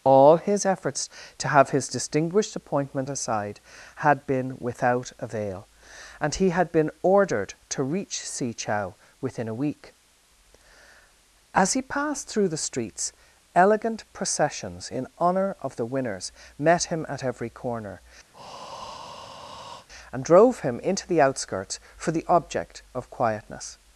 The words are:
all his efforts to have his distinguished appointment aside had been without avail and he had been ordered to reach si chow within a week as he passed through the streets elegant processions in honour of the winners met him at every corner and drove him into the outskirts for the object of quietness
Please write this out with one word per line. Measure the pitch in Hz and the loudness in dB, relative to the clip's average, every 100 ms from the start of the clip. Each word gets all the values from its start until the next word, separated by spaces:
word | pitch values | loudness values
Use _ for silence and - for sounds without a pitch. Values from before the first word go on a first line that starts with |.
all | 135 135 139 170 | 8 10 10 8
his | 202 202 | 4 0
efforts | 196 185 139 - - - - - | 0 -2 -4 -6 -10 -12 -20 -8
to | 135 | 4
have | 143 135 | 4 6
his | 143 - | 2 -2
distinguished | - - 151 165 190 208 | -6 -2 -2 2 0 0
appointment | - - 147 139 143 135 | -8 -4 -4 -2 -6 -6
aside | 135 - 110 104 104 - - - - | -8 -4 -4 -4 -10 -20 -20 -20 0
had | 151 135 - | 2 2 2
been | 131 131 131 | -2 -2 -6
without | 123 - 127 123 127 - | -8 0 2 2 -4 -12
avail | 120 113 104 95 - _ - - - - | -8 -6 -6 -8 -14 _ -20 -20 -20 -6
and | 147 | -6
he | - 190 | 0 2
had | 170 165 | 2 2
been | 160 156 - | 2 0 0
ordered | 180 196 190 120 95 - _ | 4 4 4 0 -4 -10 _
to | - | -4
reach | 135 180 185 - | -2 -4 -6 -10
si | - - 127 | -10 -6 -6
chow | 110 - 104 95 - _ _ | -6 -4 -4 -4 -10 _ _
within | 131 - 113 | -8 -6 -6
a | |
week | 110 147 - - _ _ _ _ _ _ _ _ - - - _ _ _ _ _ | -4 -4 -6 -18 _ _ _ _ _ _ _ _ -20 -20 -20 _ _ _ _ _
as | - 190 | 0 2
he | 262 | 0
passed | 262 285 294 277 - | -4 -6 -4 -6 -6
through | 220 196 | -2 0
the | 156 | -2
streets | - - 113 - - _ _ _ _ | -6 -6 -6 -8 -10 _ _ _ _
elegant | 170 190 214 226 220 - | 4 4 4 0 -6 -12
processions | - 190 - 147 - 101 87 - | -8 -6 0 0 -2 -10 -12 -8
in | 127 123 - | -8 -8 0
honour | 175 185 196 - | 0 2 -2 -4
of | 135 - | -8 -6
the | |
winners | 117 135 127 92 - - - - | -4 -2 -4 -6 -10 -16 -20 0
met | 151 175 | 4 4
him | - 165 - | 2 -4 -6
at | 135 | -4
every | 131 120 117 | -6 -6 -10
corner | - 127 117 104 90 - - - - - - - - - - - - - - - - - - - - - | -8 -6 -6 -8 -14 -18 -20 -20 -20 -20 -16 -16 -14 -14 -14 -16 -16 -16 -16 -16 -16 -16 -18 -18 -20 -12
and | 123 | -10
drove | 131 170 247 233 | 6 8 8 4
him | 143 117 | -4 -2
into | 156 190 - | -2 -4 0
the | 165 | 4
outskirts | 135 131 - 98 98 - - - | 4 2 -6 -8 -8 -12 -14 -6
for | - | -4
the | 160 - | -4 2
object | 175 - 110 85 - - | 0 2 -6 -8 -16 -12
of | 131 - | -12 -12
quietness | - 120 107 - - - - _ | -2 -2 -2 -8 -14 -14 -18 _